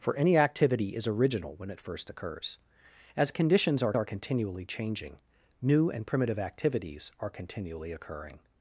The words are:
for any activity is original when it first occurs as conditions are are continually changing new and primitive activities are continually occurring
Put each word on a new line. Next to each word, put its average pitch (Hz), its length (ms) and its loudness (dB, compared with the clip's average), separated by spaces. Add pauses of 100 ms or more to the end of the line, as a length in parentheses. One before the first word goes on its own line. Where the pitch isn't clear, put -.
for - 140 0
any 170 200 4
activity 127 600 4
is 110 100 -4
original 107 520 0
when 92 120 -8
it 92 100 -10
first - 300 -8
occurs - 480 -6 (580)
as 143 140 2
conditions 156 540 4
are 107 120 2
are 110 100 2
continually 98 640 -4
changing 107 500 -6 (460)
new 151 280 4
and 107 160 -6
primitive 131 320 0
activities 98 840 -2
are 104 80 -4
continually 82 640 -8
occurring 76 480 -12 (180)